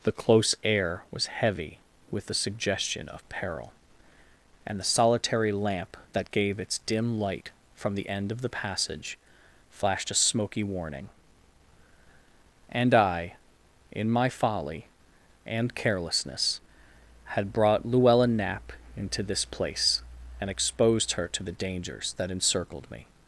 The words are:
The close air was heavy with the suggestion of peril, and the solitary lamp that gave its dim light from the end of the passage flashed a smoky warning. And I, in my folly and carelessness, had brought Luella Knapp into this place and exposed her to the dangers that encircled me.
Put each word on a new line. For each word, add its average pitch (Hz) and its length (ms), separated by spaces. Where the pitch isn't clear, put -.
The 110 80
close - 440
air 95 380
was - 140
heavy 87 520
with - 180
the 98 60
suggestion 101 800
of - 160
peril, 80 440
and 104 140
the 92 60
solitary 117 680
lamp 101 460
that 95 180
gave 101 280
its - 280
dim 113 320
light 98 320
from 101 180
the 98 120
end 98 240
of 117 100
the 127 80
passage - 680
flashed 98 320
a 98 60
smoky - 480
warning. 87 440
And 123 240
I, 90 380
in 110 180
my 120 200
folly 85 560
and 117 300
carelessness, - 880
had 101 180
brought 107 320
Luella 123 420
Knapp 101 440
into 101 260
this 98 240
place - 560
and 101 100
exposed 113 640
her 85 200
to - 100
the 87 80
dangers 87 680
that 92 140
encircled 90 580
me. - 200